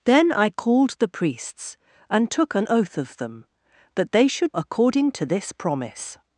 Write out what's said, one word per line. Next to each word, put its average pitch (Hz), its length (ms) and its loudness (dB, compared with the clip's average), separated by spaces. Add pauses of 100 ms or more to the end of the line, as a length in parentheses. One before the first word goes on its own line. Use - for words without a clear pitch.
'Then 311 260 4
I 208 200 2
called 247 480 2
the 226 80 2
priests, - 680 -6 (320)
and 226 200 2
took - 240 -2
an 202 160 0
oath 233 280 0
of 139 200 -8
them, 113 280 -10 (500)
that 185 160 -2
they 247 160 6
should - 280 -2
according 254 600 0
to - 120 -6
this 175 280 -4
promise. - 640 -8 (200)